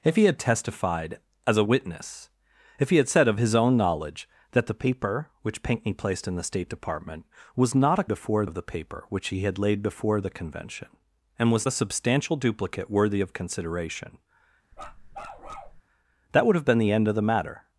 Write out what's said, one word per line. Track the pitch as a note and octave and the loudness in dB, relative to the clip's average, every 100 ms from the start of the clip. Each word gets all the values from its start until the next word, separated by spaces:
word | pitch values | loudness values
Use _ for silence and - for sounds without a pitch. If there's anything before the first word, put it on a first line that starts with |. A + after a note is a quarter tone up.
If | D#3+ | 2
he | E3 | 4
had | G#3 C#3+ | 4 4
testified | - A2+ - - F#2 E2 E2 - _ _ | 0 0 -2 -4 -2 -2 -6 -12 _ _
as | - G#2+ | 2 4
a | |
witness; | G#2 B2+ F#2 D#2+ - - - _ _ _ _ - | 4 2 0 -12 -14 -18 -20 _ _ _ _ -4
if | C#3 | 2
he | E3+ | 4
had | B2+ | 4
said | E3+ B2 | 4 4
of | G#2 | 4
his | A#2+ | 2
own | A2+ A#2+ | 4 4
knowledge | B2 F#2 D#2 D2+ D#2 - _ _ | 4 2 0 -4 -12 -20 _ _
that | B2 - | 0 0
the | |
paper | A2+ C3 B2+ G2+ A2+ D#3 _ | -2 -2 -2 -2 -4 -6 _
which | G#2+ - | -8 -6
Pinckney | - A#2 A2 | -4 -2 -4
placed | F#2+ G2+ F#2 | -4 -4 -4
in | - F2+ | -4 -6
the | |
State | - F#2+ F2 | -4 -6 -6
Department | F2+ - D#2 D#2 D#2+ - _ - - | -8 -8 -8 -10 -14 -16 _ -10 0
was | B2 | 2
not | C#3 C#3 F#3 | 4 2 2
a | - | 0
before | G#2 - G#2+ | -4 -2 -2
of | G#2 | -2
the | E2+ | -6
paper | - F2 D#2 - - | -8 -10 -10 -14 -6
which | G2 - | -6 -4
he | F#2+ | -2
had | G2+ F#2 | -2 0
laid | G2+ G#2 | 0 0
before | G2+ - G#2+ G#2+ | -2 -2 -2 0
the | G2 | -2
Convention | - E2 - - - - _ _ _ _ - | -8 -10 -10 -12 -14 -16 _ _ _ _ 0
and | A#2 | 4
was | A2+ C3 | 4 2
a | - | -2
substantial | G#2 - B2 C3+ - D3+ | -4 -2 2 0 0 0
duplicate | B2 G#2+ F#2+ - - | 0 -2 -6 -6 0
worthy | G2+ G#2 G2+ | 2 2 2
of | F#2+ | -2
consideration, | - F2+ - E2 E2+ E2 - - - _ _ _ _ _ - - - - - - - - C6+ - - _ _ _ _ _ | -4 -8 -6 -6 -6 -6 -10 -14 -20 _ _ _ _ _ -18 -18 -18 -18 -16 -16 -16 -16 -16 -18 -20 _ _ _ _ _
that | C#3+ A#3 | 2 4
would | |
have | F3 | 2
been | C#3 A#2 | 2 2
the | G#2+ | 4
end | G#2+ G#2+ | 2 2
of | |
the | G#2+ | 2
matter. | G#2+ A2+ D#2+ - _ | 2 0 -2 -12 _